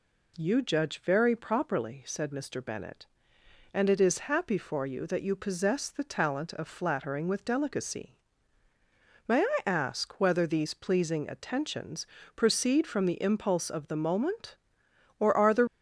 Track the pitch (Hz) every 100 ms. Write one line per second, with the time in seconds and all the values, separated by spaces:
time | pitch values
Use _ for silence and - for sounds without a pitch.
0 | _ _ _ - 160 240 254 156 156 -
1 | - 196 240 226 - 226 - 175 113 135
2 | - - 147 139 - 131 123 107 85 -
3 | - _ _ _ - - - 190 196 196
4 | 185 - - 302 - 190 - 151 135 127
5 | - 185 196 196 208 180 196 277 - -
6 | 277 - 160 139 165 - 160 - 175 139
7 | 143 139 170 196 - 247 294 - - -
8 | - _ _ _ _ _ _ _ _ _
9 | _ _ - 240 440 587 - 175 127 -
10 | - - 190 175 170 160 151 - - 185
11 | 160 160 143 - - 254 302 127 - 160
12 | - - - - 226 - 247 277 330 208
13 | 185 - 196 214 208 175 - 160 147 156
14 | 160 190 302 453 - - _ _ _ _
15 | _ _ 214 - 214 214 240 _